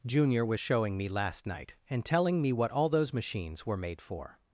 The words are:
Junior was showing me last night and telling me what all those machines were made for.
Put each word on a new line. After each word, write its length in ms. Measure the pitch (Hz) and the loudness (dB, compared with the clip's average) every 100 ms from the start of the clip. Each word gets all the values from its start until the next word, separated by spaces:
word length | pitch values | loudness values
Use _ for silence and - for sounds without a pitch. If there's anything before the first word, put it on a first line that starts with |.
Junior 380 | 123 139 143 120 | 2 4 4 4
was 160 | 117 110 | 2 0
showing 380 | - 123 107 95 | 2 2 2 0
me 140 | 98 | -2
last 360 | 98 101 - | 0 -2 -4
night 300 | - 90 - - _ | -8 -8 -12 -18 _
and 160 | 127 | -4
telling 360 | - 165 180 175 | 0 2 2 2
me 120 | 139 | 2
what 180 | 120 117 | 2 0
all 160 | 127 156 | 2 2
those 240 | 156 147 | 2 0
machines 540 | 123 - 104 82 80 - | -2 -4 -6 -6 -8 -4
were 100 | 98 | -4
made 240 | 90 82 | -4 -8
for. 400 | - 85 - - _ | -10 -10 -10 -18 _